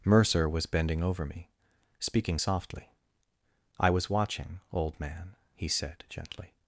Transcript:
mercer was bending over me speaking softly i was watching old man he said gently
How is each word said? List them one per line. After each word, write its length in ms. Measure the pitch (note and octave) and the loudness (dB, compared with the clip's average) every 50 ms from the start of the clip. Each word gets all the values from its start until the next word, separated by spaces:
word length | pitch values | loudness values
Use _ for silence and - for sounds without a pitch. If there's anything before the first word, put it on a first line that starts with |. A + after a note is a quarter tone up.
| - | 6
mercer 460 | G2 G#2 A2 A2 - - F2 D#2+ D#2 | 8 8 8 8 6 4 2 2 2
was 160 | D#2 E2 D#2 | 0 -2 -2
bending 380 | - - E2 D#2+ D#2+ D#2+ D#2+ E2+ | 0 0 0 0 0 0 0 0
over 220 | F#2 F2+ F2 D#2 | -2 -2 -2 -6
me 240 | C#2+ - E2+ E2+ _ _ _ _ _ _ _ _ _ _ _ | -8 -8 -12 -14 _ _ _ _ _ _ _ _ _ _ _
speaking 400 | - - - A#2 A2+ - E2+ | -8 0 0 0 0 2 -2
softly 540 | D2+ - - F#2+ F2+ - - - - - _ _ _ _ _ _ _ _ _ _ _ _ _ _ _ _ _ _ - | 0 0 0 0 -2 -2 -6 -14 -14 -14 _ _ _ _ _ _ _ _ _ _ _ _ _ _ _ _ _ _ 2
i 120 | F#2 F#2 | 4 4
was 180 | F2+ F#2 - - | 4 2 0 0
watching 520 | G2 G#2 G#2 - - - D#2+ E2+ F2 F2+ _ _ | 0 0 0 -2 -4 -10 -8 -10 -12 -14 _ _
old 280 | - F2 D#2+ D#2+ - - | -4 -4 -4 -4 -4 -8
man 360 | D2+ C#2+ D#2 E2 E2+ F#2 G2+ _ _ _ _ | -10 -10 -8 -12 -14 -14 -16 _ _ _ _
he 120 | _ - | _ -6
said 380 | D#2+ - - - C#2+ - _ - _ | -4 -4 -4 -4 -6 -10 _ -20 _
gently 440 | - E2+ E2 - - - E2+ - _ _ _ | -14 -14 -14 -12 -14 -16 -16 -18 _ _ _